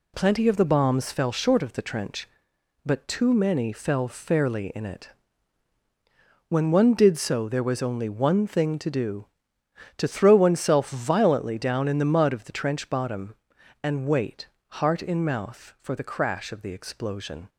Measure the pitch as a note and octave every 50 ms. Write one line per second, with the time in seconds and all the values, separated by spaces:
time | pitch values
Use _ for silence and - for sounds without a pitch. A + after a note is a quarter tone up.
0 | _ _ _ - F#3 G3 G#3 A3 A3+ A3+ G#3 G#3 F#3+ D3 D#3 D3 C#3 C3 C3 C3
1 | - - - - C3+ B2 A#2+ - - B3 C4 A3+ D3 A#2 - - - - - A2+
2 | G2+ - - - - _ _ _ _ _ _ _ _ _ _ _ _ C#3+ C#3 -
3 | _ - - - A#3+ B3 B3 A3 F#3+ G3 F#3 C#3 A#2 A2 G#2+ - - - C#3+ C3
4 | B2+ B2 - - - - E3+ D#3 C#3+ B2+ A#2 G#2+ G2 F#2+ - G#2 A2 G2+ F2+ -
5 | - - _ _ _ _ _ _ _ _ _ _ _ _ _ _ _ _ _ _
6 | _ _ _ _ _ _ _ _ _ _ E3+ D#3+ D#3 D#3+ E3 F#3 A3 B3 A3+ -
7 | G#3+ G3 E3 D3 - - C#3+ A#2 A2 A2 B2+ B2+ B2 B2 B2+ - C3 B2 B2 A#2
8 | A#2 G#2+ G#2 G#2+ B2+ D3 F3 G3+ G#3 G3 - E3+ D#3+ D#3 D#3 D3+ - D#3+ C#3 C3+
9 | A#2+ G#2+ G2+ G2+ G#2+ _ _ _ _ _ _ _ _ _ _ - - - _ -
10 | - C#3 - - G3 G3 G#3+ G#3 F3+ F3+ F3 D#3+ - - D#3 C#3+ C3+ - C#3 B2+
11 | A#2 B2 D#3+ G3+ A#3 F3+ D3 B2 - A#2 A2+ A2 A#2 B2+ B2 C3 C#3 C#3+ C#3+ D3
12 | D3 D3 D#3 E3 D#3 C#3+ C3 A2 - - - - - C#3+ C#3+ D3+ - _ D3 C3
13 | B2+ B2 A2 F#2+ G2 G#2 - _ _ _ _ _ _ - _ _ - D3 D3 C#3
14 | C3 C#3 D3+ C3+ G#2+ - _ - - _ _ _ _ _ - - D3+ D3+ E3 E3+
15 | - - F3 E3 E3 D#3 C3+ A2+ G2 B2 A#2+ - - - _ _ _ - C3+ -
16 | C#3 - - - D3+ A#2+ F#2+ F2 - - A2+ G#2 G#2 G2+ F2+ F2+ - - - _
17 | A2+ G#2+ G2 G2+ - - D2+ D2+ F2 - _